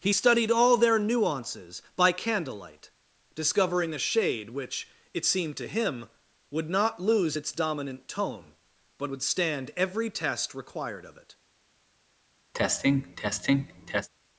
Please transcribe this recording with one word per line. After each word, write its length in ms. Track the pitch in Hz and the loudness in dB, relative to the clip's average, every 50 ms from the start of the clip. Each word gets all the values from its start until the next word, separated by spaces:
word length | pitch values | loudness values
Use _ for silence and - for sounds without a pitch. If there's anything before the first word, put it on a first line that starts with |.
He 120 | - 202 | 2 2
studied 400 | 202 - - 247 233 240 226 214 | 0 4 4 6 6 6 4 2
all 260 | 233 233 240 247 247 | 4 4 6 6 6
their 200 | 220 233 233 226 | 6 6 4 4
nuances 840 | 214 208 214 240 240 208 175 147 131 117 - - 110 90 85 87 - - - _ | 2 2 2 2 2 2 2 0 -2 -6 -8 -10 -12 -14 -14 -16 -18 -18 -12 _
by 160 | - 180 180 | 4 4 4
candlelight, 800 | 175 - - 226 226 202 160 131 113 101 90 82 76 - - - _ _ _ _ _ _ _ _ _ | 4 2 -2 -2 -2 -2 -2 -4 -8 -10 -12 -16 -18 -20 -20 -20 _ _ _ _ _ _ _ _ _
discovering 580 | - 156 - - 202 190 170 175 180 170 165 | -4 -2 0 2 2 2 4 2 0 0 0
a 60 | 156 139 | -2 -4
shade 520 | - - - 226 202 165 127 113 104 107 | -4 0 0 2 2 2 0 -2 -6 -8
which, 360 | 120 139 131 - - - - - _ _ _ _ | -8 -8 -6 -6 -8 -10 -10 -12 _ _ _ _
it 120 | - 175 - | -6 -2 0
seemed 320 | - - 190 175 156 143 | 0 0 0 -2 -4 -4
to 100 | - 127 | -6 -8
him, 420 | 110 143 220 233 185 135 120 117 - _ _ _ _ _ _ _ _ | -4 -2 -2 -2 -2 -2 -4 -10 -14 _ _ _ _ _ _ _ _
would 180 | 143 160 160 156 | -4 -4 -2 0
not 300 | 180 196 214 226 208 - | 0 2 2 0 0 0
lose 360 | 180 208 226 214 180 160 143 | 2 2 4 4 4 2 0
its 160 | 156 143 - | -2 -6 -6
dominant 560 | - - 160 156 151 147 139 139 131 131 _ | -4 -2 -2 0 0 -2 -4 -6 -8 -10 _
tone, 460 | - - 202 208 147 117 95 87 104 - _ _ _ _ _ _ _ _ _ | -10 -4 -4 -4 -4 -4 -8 -12 -20 -20 _ _ _ _ _ _ _ _ _
but 120 | 139 | -6
would 140 | 143 135 131 | -6 -4 -4
stand 480 | - - - 185 175 160 151 139 131 123 - | -4 -2 0 0 0 0 0 -2 -6 -6 -2
every 340 | 180 185 180 180 214 226 226 | -2 -2 0 0 -2 -4 -2
test 460 | - - 165 143 123 - - - - | -4 -2 -2 -2 -2 -2 -6 -6 -6
required 500 | 135 131 - - 160 143 120 104 92 85 | -10 -12 -8 -8 -6 -6 -6 -6 -8 -12
of 100 | 82 71 | -16 -20
it. 200 | 71 - - - _ _ _ _ _ _ _ _ _ _ _ _ _ _ _ _ _ _ _ _ _ _ _ _ - 107 95 - - - 139 139 135 - - - - - 104 - - - - 139 139 135 - - - - - - 101 - - _ _ _ _ _ | -20 -20 -20 -20 _ _ _ _ _ _ _ _ _ _ _ _ _ _ _ _ _ _ _ _ _ _ _ _ -2 0 0 0 2 2 2 2 2 0 -4 -12 -6 -4 -4 -4 -2 0 0 0 0 0 -6 -14 -20 -14 -4 -4 -4 -4 -4 _ _ _ _ _